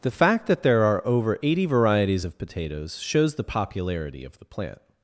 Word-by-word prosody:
The 130 - -2
fact 220 - +3
that 185 - +1
there 120 -6 +5
are 105 -1 +2
over 120 -3 0
eighty 165 +6 +1
varieties 105 - +2
of 85 - -10
potatoes 75 -1 -9
shows 155 -1 +1
the - - -5
popularity 90 - -6
of 65 - -18
the - - -23
plant. - - -10
110 Hz, 190 wpm, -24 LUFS, 90-140 Hz, -, there